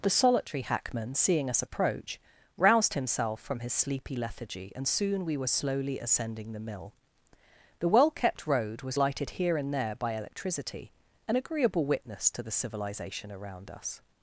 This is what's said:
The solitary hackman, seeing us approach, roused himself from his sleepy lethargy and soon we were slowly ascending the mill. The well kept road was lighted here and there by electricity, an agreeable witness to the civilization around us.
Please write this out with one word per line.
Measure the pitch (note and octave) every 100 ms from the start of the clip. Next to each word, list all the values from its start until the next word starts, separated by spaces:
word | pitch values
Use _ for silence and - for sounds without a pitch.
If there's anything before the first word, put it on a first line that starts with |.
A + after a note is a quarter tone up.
The | G3+
solitary | - B3+ A#3+ - C#3
hackman, | - B2 - A#2+ A2
seeing | C3+ - E3 C3+
us | B2
approach, | - - E3 G#2+ - - _ _ _ -
roused | F#3+ A3+ G#3+
himself | D3+ C3 - A2+ A2
from | - B2
his | A#2
sleepy | - - C3+ -
lethargy | B2 A#2 - A2 - F#2+
and | - C3+
soon | - G3+ G3
we | E3+ D3
were | B2+
slowly | - C#3 C3+ C3+ C3+
ascending | A#2+ - A2+ A2+ G#2+
the | A2
mill. | A2 G2+ F2 _ _ _ _ _ _ _ _ _
The | E3+
well | G#3+ D#4
kept | - A3 - -
road | C3+ G#2+ A2+
was | C3 C#3
lighted | C#3 - C#3
here | - F3 D#3+
and | C#3
there | C#3+ A2+ G#2+
by | A#2
electricity, | A2 G#2 - A#2 - - - - _ _ _ -
an |
agreeable | B3 - D#4 A#3+ F3
witness | C#3+ C#3+ B2+ G2+ -
to | -
the | A2+
civilization | - A#2 G#2+ G2+ G2+ F#2+ - G#2
around | G2 G2+ F#2 F#2+
us. | D#2+ - - _ _